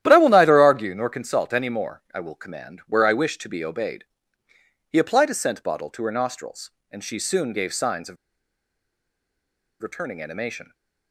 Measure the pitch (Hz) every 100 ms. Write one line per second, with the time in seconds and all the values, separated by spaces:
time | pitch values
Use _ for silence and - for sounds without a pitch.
0 | 320 320 302 202 160 147 143 131 104 92
1 | 120 127 113 120 82 120 127 113 78 -
2 | _ 92 82 76 - 76 64 90 _ 110
3 | 110 113 151 - 110 92 80 85 104 62
4 | _ _ _ _ _ _ _ _ _ 160
5 | 156 247 294 - 131 107 - 78 76 -
6 | 110 113 127 - - - - _ _ 101
7 | - 107 - 190 131 101 92 - 127 90
8 | 85 90 _ _ _ _ _ _ _ _
9 | _ _ _ _ _ _ _ _ 110 -
10 | 160 87 78 87 117 - - _ _ _
11 | _